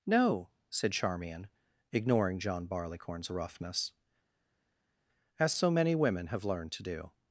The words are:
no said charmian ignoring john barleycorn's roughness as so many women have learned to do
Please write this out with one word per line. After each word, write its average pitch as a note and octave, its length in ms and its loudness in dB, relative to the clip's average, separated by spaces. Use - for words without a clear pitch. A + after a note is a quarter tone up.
no G3 440 2
said G2+ 220 0
charmian F2 540 -4
ignoring A2 480 2
john F2+ 260 -4
barleycorn's E2+ 640 -8
roughness F2 640 -6
as D#3+ 140 4
so F3+ 180 4
many E3 240 4
women G#2 340 2
have G2 200 -6
learned E2+ 280 -2
to - 100 -12
do E2+ 280 -8